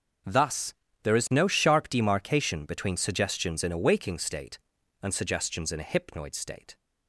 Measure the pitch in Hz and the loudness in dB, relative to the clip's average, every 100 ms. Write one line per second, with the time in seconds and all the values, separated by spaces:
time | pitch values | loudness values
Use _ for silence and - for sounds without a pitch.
0 | _ _ - 110 143 - - _ _ _ | _ _ 0 2 2 -2 -8 _ _ _
1 | 110 113 117 131 185 - 165 151 - 127 | 2 4 4 2 4 4 4 4 2 0
2 | 107 101 - 151 - 82 73 85 101 90 | 2 0 0 0 0 -4 -6 -4 -2 -2
3 | - 92 98 - 87 80 87 85 117 208 | -2 0 -2 0 -2 -2 -2 0 2 2
4 | - 82 - 76 67 - _ _ _ _ | -2 -6 -6 -6 -10 -18 _ _ _ _
5 | 98 - 90 90 - - 80 80 78 180 | -6 -4 -2 -2 -2 -4 -4 -6 -2 -2
6 | - 85 73 - - - - - _ _ | -2 -10 -8 -8 -10 -12 -16 -20 _ _